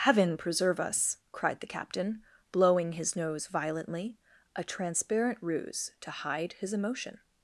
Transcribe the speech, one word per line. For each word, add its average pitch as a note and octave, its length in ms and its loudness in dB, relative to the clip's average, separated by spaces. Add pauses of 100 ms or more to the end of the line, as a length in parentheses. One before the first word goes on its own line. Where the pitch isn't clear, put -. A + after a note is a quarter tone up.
"Heaven G3 300 6
preserve F3 440 0
us!" - 380 0 (140)
cried - 280 -2
the - 100 -12
Captain, G3+ 560 -4 (300)
blowing F3+ 400 6
his D#3+ 240 -4
nose D#3 300 -2
violently E3+ 680 -4 (380)
a F3+ 80 -4
transparent G#3+ 800 0
ruse - 580 -4
to D#3 120 -10
hide D#3 420 -4
his F#3+ 180 -6
emotion. G#3+ 480 -4 (240)